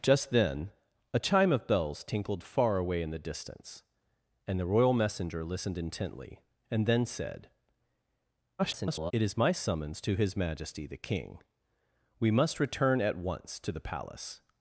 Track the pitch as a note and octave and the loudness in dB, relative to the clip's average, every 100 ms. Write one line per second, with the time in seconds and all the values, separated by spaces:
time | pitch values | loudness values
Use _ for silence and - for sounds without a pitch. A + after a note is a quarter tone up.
0 | - C#3 - A#2+ F2+ C#2 F#2+ _ _ _ | 6 4 4 4 4 0 -6 _ _ _
1 | _ B2+ - G3 F#3+ C3 - G2+ D2+ D2 | _ -2 2 4 4 2 2 2 2 -6
2 | - G#2+ G2+ F#2+ - - A#2+ F#2+ F2+ F2 | -4 -4 -2 -6 -2 0 2 2 2 0
3 | D#2+ D#2 D#2+ D2+ - - - - _ _ | -2 -4 -6 -8 -10 -16 -18 -20 _ _
4 | _ _ _ _ - F#2 F2+ G#2+ B2+ B2 | _ _ _ _ -4 -2 2 6 6 4
5 | G#2+ - F2 E2 E2 F2+ G2+ F2 E2 - | 2 -2 -4 -4 -4 -4 -4 -4 -6 -4
6 | F#2+ - C2 - _ _ _ A2+ A2 A#2 | -6 -6 -14 -16 _ _ _ 0 4 4
7 | A#2+ - - - - _ _ _ _ _ | 2 -4 -8 -8 -16 _ _ _ _ _
8 | _ _ _ _ _ - F#3+ - G2+ - | _ _ _ _ _ -4 -4 -2 -4 -2
9 | D#2+ A#2 G#2+ - C3+ F#3 - E2 D2+ D#2 | -2 0 0 2 2 2 -2 -2 -4 -6
10 | - F#2+ G#2 G2 F2 D2+ D#2 - D2 - | -2 0 0 0 -2 -2 -8 -8 -10 -12
11 | - F2+ G1+ G1+ _ _ _ _ _ _ | -4 -4 -4 -16 _ _ _ _ _ _
12 | _ _ A2+ A2 D#3+ - C#3+ - C3+ C3 | _ _ 2 4 2 0 -2 2 2 4
13 | G#2 F2 F2+ E2+ - - - D2+ - C#2+ | 2 0 -4 -4 -8 -8 -6 -6 -8 -8
14 | - - - - _ _ | -10 -12 -14 -16 _ _